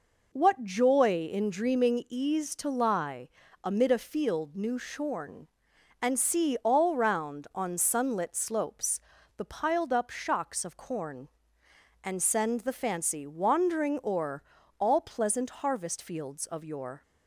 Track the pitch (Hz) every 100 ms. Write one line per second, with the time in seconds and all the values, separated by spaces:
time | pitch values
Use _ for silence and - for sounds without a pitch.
0 | _ _ _ 262 359 262 208 185 254 277
1 | 240 170 160 196 214 175 240 254 247 240
2 | - 247 277 311 294 - 294 254 233 196
3 | 147 127 127 _ - - 185 202 254 233
4 | - 302 277 165 151 175 214 247 - -
5 | 294 196 143 92 - _ _ _ _ _
6 | 247 262 - 339 320 240 226 269 339 277
7 | 220 180 151 147 147 - 185 175 - 233
8 | 262 208 170 - - 220 170 - - -
9 | _ - _ - 202 - 311 339 311 240
10 | 247 - - 226 160 - 180 - - 247
11 | 156 131 139 _ _ _ _ - _ _
12 | 190 185 - 220 220 240 - - 240 175
13 | - 156 143 160 196 311 359 320 294 294
14 | 214 185 151 139 _ - _ _ 208 302
15 | - - 214 247 254 - 285 247 170 -
16 | - 165 143 147 - 160 156 147 127 139
17 | _ _